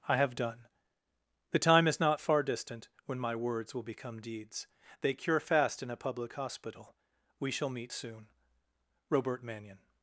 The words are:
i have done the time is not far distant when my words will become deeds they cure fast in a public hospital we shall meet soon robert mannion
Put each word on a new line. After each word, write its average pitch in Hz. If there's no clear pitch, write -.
i 135
have 131
done 117
the 165
time 165
is 151
not 156
far 151
distant 123
when 127
my 117
words 113
will 120
become 113
deeds 110
they 139
cure 160
fast 147
in 123
a 120
public 120
hospital -
we 135
shall 139
meet 123
soon 110
robert 127
mannion 104